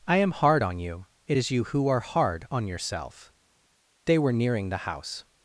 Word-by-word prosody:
I 175 - +5
am 195 -1 +4
hard 150 -2 +5
on 90 -1 -2
you, 85 +1 -9 0.2
it 145 -3 +2
is 125 -3 +1
you 125 -3 +1
who 140 +2 0
are 130 -2 +3
hard 115 - 0
on 125 -6 -3
yourself' 90 -2 -7 0.7
They 165 -1 +5
were 140 -4 +3
nearing 115 -5 0
the 95 - -3
house. - - -8
125 Hz, 200 wpm, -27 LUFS, 95-145 Hz, 0.7 s, I